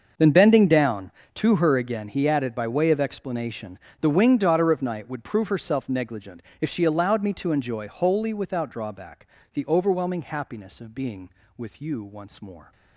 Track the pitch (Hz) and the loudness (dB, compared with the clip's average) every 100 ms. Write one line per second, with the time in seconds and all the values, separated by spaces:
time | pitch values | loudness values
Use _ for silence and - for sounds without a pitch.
0 | _ _ 160 147 214 220 190 156 135 104 | _ _ 6 8 8 8 6 4 4 -2
1 | 95 _ _ - 220 190 165 131 120 113 | -10 _ _ -2 2 2 2 2 -2 -8
2 | 104 139 143 151 131 117 117 131 160 143 | -4 -2 0 0 -2 -4 -4 0 2 2
3 | 139 - 135 120 117 - 95 92 - _ | -2 -6 -8 -6 -6 -8 -14 -16 -20 _
4 | 156 151 240 254 190 165 165 151 127 110 | 2 4 4 4 4 4 2 2 -2 -6
5 | 104 127 - 214 214 196 - 143 - 127 | -8 -12 -4 -4 -2 -4 -2 -4 -2 -4
6 | 120 110 98 87 _ _ 151 - 165 156 | -4 -8 -12 -20 _ _ -8 0 0 2
7 | 180 214 202 - 180 147 120 113 104 - | 0 0 0 -2 -2 -2 -2 -8 -8 -2
8 | 180 202 220 208 196 180 143 120 107 95 | 0 0 -2 -6 -4 -4 -6 -6 -8 -10
9 | 87 76 _ _ _ 143 139 170 190 180 | -18 -20 _ _ _ -8 0 0 2 0
10 | 180 180 135 147 139 110 95 - 113 113 | -2 -4 -6 -8 -8 -12 -14 -16 -14 -6
11 | 135 101 90 _ _ - 113 - 151 131 | -6 -8 -14 _ _ -12 -12 -10 -8 -8
12 | 101 104 101 - 101 82 - _ _ | -8 -14 -16 -16 -16 -16 -20 _ _